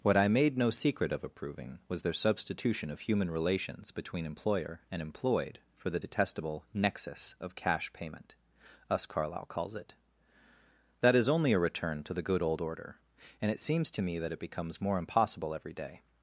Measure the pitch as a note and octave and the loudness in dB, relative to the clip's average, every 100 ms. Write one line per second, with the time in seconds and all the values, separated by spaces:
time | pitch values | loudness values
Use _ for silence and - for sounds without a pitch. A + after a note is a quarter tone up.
0 | G#2 G2 G2+ A#2 D3+ B2+ A#2+ - D3 C3+ | 6 6 6 6 4 4 2 2 0 0
1 | D#2 C#2+ D2+ - D2 D2 B1+ B1+ _ F2+ | -2 -2 -6 -8 -10 -8 -12 -14 _ -2
2 | F2 E2 A2 G#2+ - F#2+ B2 G#2+ D2+ D2+ | -2 2 2 0 -4 -2 -2 -2 -4 -6
3 | - G#2 F2+ D#2+ E2 F#2+ - - - - | 0 0 0 0 2 0 -2 -10 -10 -10
4 | - F2 D#2+ D#2 G#2+ G2+ D#2 E2 _ F2+ | -8 -6 -6 -2 0 0 -2 -10 _ -6
5 | D#2 - B2+ G2+ C#2 - _ _ F#2 E2 | -6 -4 0 2 0 -10 _ _ -4 -2
6 | - - F#2+ - D#2 D2+ _ G2+ G2+ - | -2 0 0 0 -6 -6 _ 0 0 0
7 | - C#2+ - - F2+ - F#2 E2 - - | -6 -6 -12 -10 -12 -4 0 0 -4 -10
8 | E2 D2+ - - _ _ - - _ F#2 | -12 -12 -20 -20 _ _ -20 -20 _ -2
9 | - - D#2 F2 F2+ - F2+ G#2+ - - | 0 -2 -2 -4 -6 -6 -6 -8 -14 -20
10 | _ _ _ _ _ _ _ _ _ _ | _ _ _ _ _ _ _ _ _ _
11 | B2 B2 A2+ E3 D3+ G2 E2+ - E2+ D2+ | 6 8 6 4 4 4 4 0 -4 -4
12 | D2 F2 E2 F#2 E2 D#2+ E2 E2 - - | -4 -4 0 2 2 0 -2 -6 -12 -18
13 | _ _ - - G#2 A2 - D#3+ D#3 - | _ _ -20 -4 -2 0 2 2 0 0
14 | F#2 E2+ E2 D#2+ E2+ - E2+ D#2+ G2 F#2+ | -2 -2 -4 -4 -6 -6 -6 -4 -2 -2
15 | E2 A2+ G#2+ - D#2+ D#2 - D#2 C#2 E2 | 2 2 2 0 -4 -6 -8 -8 -10 -12
16 | _ _ | _ _